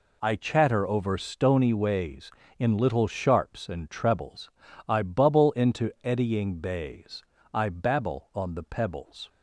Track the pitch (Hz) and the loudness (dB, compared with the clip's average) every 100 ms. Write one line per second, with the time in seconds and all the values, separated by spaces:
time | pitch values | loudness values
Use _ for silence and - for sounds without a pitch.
0 | _ _ 110 110 - 156 147 110 95 107 | _ _ -2 -2 0 2 4 2 0 -2
1 | 95 95 - - 131 135 123 107 104 98 | -2 -4 -6 0 4 4 4 2 0 0
2 | 82 67 - - - _ 117 104 127 117 | -4 -10 -20 -20 -20 _ 0 2 2 2
3 | 110 - - 117 - - - 87 78 - | 0 0 2 2 2 -12 -10 -10 -10 -2
4 | 117 95 71 - - _ - - - 110 | 0 0 -4 -14 -20 _ -20 -18 -2 -2
5 | 95 90 143 151 147 123 123 - 113 - | -2 2 4 6 4 4 0 2 -4 -4
6 | 120 123 120 107 101 87 92 90 73 - | -4 -2 0 0 -2 -4 -4 -4 -6 -12
7 | - - _ _ _ 110 107 87 123 143 | -18 -20 _ _ _ -2 -2 -2 -2 0
8 | 101 67 _ 101 92 82 80 - 110 73 | -2 -8 _ -6 -6 -6 -8 -4 -4 -4
9 | 64 - - _ | -14 -18 -20 _